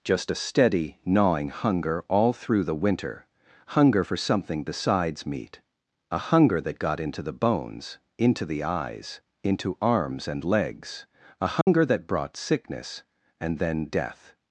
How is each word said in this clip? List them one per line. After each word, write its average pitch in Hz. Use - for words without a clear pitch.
Just -
a 90
steady, 98
gnawing 90
hunger 85
all 107
through 107
the 78
winter 82
hunger 123
for 90
something 87
besides 82
meat, 62
a 87
hunger 113
that 76
got 78
into 78
the 73
bones, 67
into 117
the 76
eyes, 65
into 98
arms 85
and 71
legs 80
a 95
hunger 95
that 101
brought 76
sickness, -
and 82
then 80
death. -